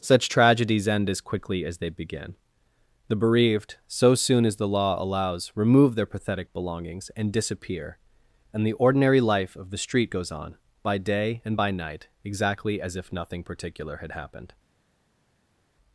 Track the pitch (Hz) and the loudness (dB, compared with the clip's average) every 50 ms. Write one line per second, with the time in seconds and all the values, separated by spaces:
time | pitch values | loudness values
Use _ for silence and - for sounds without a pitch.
0 | - - 131 123 - - - 131 117 117 120 113 120 107 110 104 95 107 104 104 | 4 4 4 4 4 2 4 6 6 6 6 4 2 2 2 2 2 2 0 0
1 | 101 95 95 - _ - - 95 - - 98 92 80 78 87 - 85 85 82 - | 0 0 -2 -4 _ -6 -8 -8 -4 -4 -4 -4 -4 -6 -6 -6 -8 -8 -8 -8
2 | 85 - - 71 - - - _ _ _ _ _ _ _ _ _ _ _ _ _ | -10 -10 -10 -12 -12 -14 -16 _ _ _ _ _ _ _ _ _ _ _ _ _
3 | _ _ 113 101 113 113 113 120 120 117 107 104 - - - _ _ _ - - | _ _ -2 0 2 4 4 6 4 4 2 0 -4 -8 -20 _ _ _ -2 4
4 | 131 123 127 123 - - 131 120 117 110 98 - 107 101 101 101 101 98 92 - | 6 6 6 4 2 2 4 4 4 2 0 -2 -2 0 0 2 2 0 0 -2
5 | 92 95 98 95 95 92 87 87 - - _ 107 107 113 127 139 143 135 113 110 | -2 -2 -2 -2 -2 -2 -4 -6 -10 -10 _ 0 4 6 8 8 6 6 4 -2
6 | 101 - - 98 - - 98 90 87 _ _ 98 90 90 85 85 85 82 85 95 | -4 -4 -6 -10 -6 -6 -6 -6 -8 _ _ -8 -6 -6 -6 -8 -8 -10 -12 -12
7 | - - - - 107 104 101 113 104 - 104 - - - 92 82 71 80 - _ | -14 -14 -8 -6 -4 -2 -2 -2 -2 -2 -8 -10 -8 -10 -8 -8 -8 -12 -16 _
8 | _ _ _ _ _ _ _ _ _ _ - 107 107 110 107 - 123 127 135 139 | _ _ _ _ _ _ _ _ _ _ -4 -2 -2 -2 2 4 4 4 4 4
9 | 139 135 135 135 120 107 104 98 95 92 - 73 92 90 101 95 - - - 123 | 4 4 4 4 4 4 2 0 -2 -4 -8 -16 -14 -10 -10 -10 -8 -2 0 0
10 | 113 - - 92 90 - 87 76 78 78 82 _ _ _ _ _ _ 104 101 98 | 0 0 -4 -6 -6 -6 -8 -10 -10 -12 -16 _ _ _ _ _ _ -2 -2 -2
11 | 92 104 101 101 107 113 117 117 _ 110 110 107 104 101 95 90 82 78 76 78 | -2 -2 -2 0 0 -2 -4 -6 _ -4 -2 0 0 0 -2 -4 -6 -10 -12 -14
12 | - _ _ _ _ 104 101 95 107 101 101 - - 107 104 95 - 92 87 92 | -18 _ _ _ _ -10 -4 -2 0 -2 -2 -2 -4 -4 -4 -4 -6 -8 -8 -10
13 | 87 - 92 87 82 _ 92 87 87 - 87 - - 85 - - 78 78 73 - | -10 -8 -10 -10 -8 _ -10 -12 -10 -12 -12 -10 -10 -12 -10 -10 -12 -12 -10 -12
14 | 85 78 - 85 73 - - 58 62 - _ _ _ _ _ _ _ _ _ _ | -12 -12 -12 -12 -14 -14 -16 -18 -18 -18 _ _ _ _ _ _ _ _ _ _
15 | _ _ _ _ _ _ _ _ _ _ _ _ _ _ _ _ _ _ | _ _ _ _ _ _ _ _ _ _ _ _ _ _ _ _ _ _